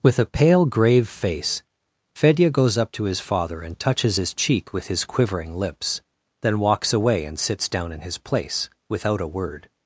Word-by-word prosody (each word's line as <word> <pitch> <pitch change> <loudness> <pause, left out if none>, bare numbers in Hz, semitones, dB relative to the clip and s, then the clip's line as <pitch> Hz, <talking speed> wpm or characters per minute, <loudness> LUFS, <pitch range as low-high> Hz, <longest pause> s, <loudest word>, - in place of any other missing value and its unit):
With 130 -3 +6
a 120 - +4
pale, 170 +8 +5
grave 120 -2 +4
face - - -3 0.5
Fedya 155 +3 +5
goes 130 -6 +3
up 115 -1 0
to 110 - -5
his 95 -2 -1
father 85 -1 -3
and 80 +3 -12
touches 125 -6 +1
his 95 -2 -1
cheek - - 0
with - - -5
his - - -1
quivering 90 -10 -2
lips, 95 -5 -3 0.4
then 110 -2 +1
walks 105 +3 +2
away 110 -6 +2
and 75 0 -11
sits - - -1
down 85 -1 -4
in 80 -2 -11
his 90 0 -7
place - - -3 0.2
without 105 -2 -2
a - - -4
word. 90 +3 -8
105 Hz, 190 wpm, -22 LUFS, 85-125 Hz, 0.5 s, With